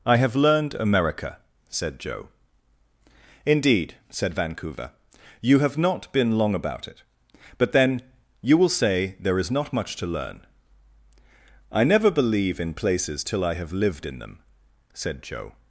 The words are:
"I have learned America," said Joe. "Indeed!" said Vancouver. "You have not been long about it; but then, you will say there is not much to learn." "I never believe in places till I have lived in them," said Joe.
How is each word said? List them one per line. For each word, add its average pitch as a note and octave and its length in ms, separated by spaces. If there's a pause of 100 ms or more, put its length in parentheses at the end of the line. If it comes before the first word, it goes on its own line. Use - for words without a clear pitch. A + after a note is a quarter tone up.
"I A#2+ 120
have A#2+ 180
learned D3+ 400
America," F#2 640 (320)
said D2 300
Joe. G#1 300 (1160)
"Indeed!" C3+ 500 (140)
said F#2 240
Vancouver. D#2+ 580 (500)
"You C3 180
have C#3+ 180
not F3 340
been A#2 260
long G#2+ 180
about C#2+ 320
it; - 160 (540)
but B2 140
then, C3 300 (400)
you C#3 160
will F3 120
say F#2+ 500
there F#2 180
is F#2 140
not C#3+ 220
much A2 240
to F#2 100
learn." C2+ 340 (1300)
"I A2 120
never G#3 260
believe A2 500
in E2+ 140
places F2 500
till G2 220
I E2+ 80
have E2 180
lived F#2+ 340
in C2+ 140
them," G#1 200 (540)
said C#2+ 280
Joe. G#1+ 320 (160)